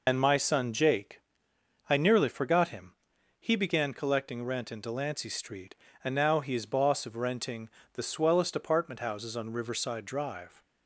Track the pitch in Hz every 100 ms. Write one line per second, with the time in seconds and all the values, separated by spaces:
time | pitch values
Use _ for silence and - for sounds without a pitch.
0 | - 131 135 143 - 143 123 110 156 107
1 | - - _ _ _ _ _ _ - 143
2 | 165 220 131 - 127 170 170 98 90 _
3 | _ _ _ _ - 226 190 165 143 127
4 | 139 139 - 120 120 127 113 113 113 120
5 | 147 151 110 - - 101 92 - - _
6 | 131 135 151 156 135 123 107 131 139 139
7 | 120 113 123 123 - 117 113 _ _ -
8 | - - 156 175 175 151 - 160 170 117
9 | 117 104 113 117 110 117 117 113 - 117
10 | 101 135 147 92 87 - _ _